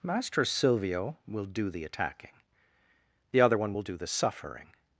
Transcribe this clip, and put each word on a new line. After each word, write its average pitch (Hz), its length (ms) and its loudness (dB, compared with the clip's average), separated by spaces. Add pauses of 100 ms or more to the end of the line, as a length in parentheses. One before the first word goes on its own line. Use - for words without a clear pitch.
"Master 175 400 0
Silvio 107 840 0
will 101 180 -6
do 98 240 -4
the 85 160 -8
attacking; - 480 -6 (1000)
the 127 80 6
other 117 160 8
one 104 180 0
will 104 100 -4
do 95 140 -8
the 85 120 -8
suffering." - 640 -4 (260)